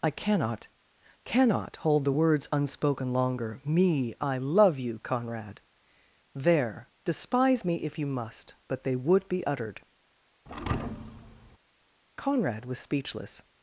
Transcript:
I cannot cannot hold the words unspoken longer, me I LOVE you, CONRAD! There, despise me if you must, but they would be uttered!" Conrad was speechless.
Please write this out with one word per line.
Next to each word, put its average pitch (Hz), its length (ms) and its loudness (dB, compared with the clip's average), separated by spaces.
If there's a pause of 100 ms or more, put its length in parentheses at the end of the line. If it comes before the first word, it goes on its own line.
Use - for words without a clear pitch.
I 156 80 0
cannot 139 560 -2 (560)
cannot 214 540 2
hold 151 260 2
the 139 80 2
words 151 440 2
unspoken 143 580 0
longer, 127 540 0
me 151 560 2
I 139 160 -2
LOVE 151 420 4
you, 117 200 -4
CONRAD! 117 600 -6 (760)
There, 131 540 2 (160)
despise 254 600 2
me 170 180 0
if 151 140 -6
you 147 80 -2
must, 123 480 -6 (160)
but 131 140 -4
they 131 120 0
would 170 320 2
be 185 180 -2
uttered!" 117 360 -4 (2250)
Conrad 143 480 0
was 123 120 -6
speechless. - 640 -6 (220)